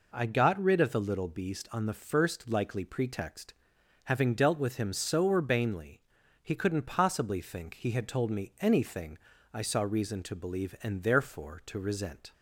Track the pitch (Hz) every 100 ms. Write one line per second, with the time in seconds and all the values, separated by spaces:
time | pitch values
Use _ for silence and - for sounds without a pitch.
0 | _ 120 117 117 135 190 190 190 139 117
1 | 101 95 90 87 92 98 - 113 107 107
2 | - 151 165 - 120 110 101 101 90 -
3 | 127 - 82 - - _ _ _ _ _
4 | - 131 127 113 139 160 131 127 104 95
5 | - 160 190 190 139 120 120 92 73 -
6 | _ _ _ _ - 156 196 160 - -
7 | 185 - 110 95 - 95 82 - 123 120
8 | 107 131 117 104 95 _ 208 202 107 95
9 | 80 78 - _ _ 110 - 117 104 107
10 | 101 101 87 92 90 92 95 - 110 98
11 | 101 123 - - 73 78 - 104 95 101
12 | 95 - - _